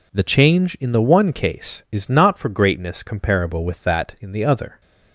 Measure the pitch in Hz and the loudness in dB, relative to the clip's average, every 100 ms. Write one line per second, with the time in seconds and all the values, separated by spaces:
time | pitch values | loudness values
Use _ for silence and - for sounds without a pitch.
0 | _ 98 - - 147 175 185 - 127 117 | _ -4 0 4 4 4 0 -4 -2 0
1 | 117 180 202 - 87 - - - _ 104 | 4 4 2 -2 -4 -4 -14 -16 _ -8
2 | - 135 196 - 120 101 98 90 90 - | 0 4 4 2 -6 2 2 2 -6 -10
3 | - 104 - 98 85 82 85 85 90 82 | -10 -6 0 0 0 -4 -6 -4 -2 -2
4 | - - 98 104 117 135 - - _ _ | -4 -12 -12 -4 -2 -2 -4 -16 _ _
5 | _ | _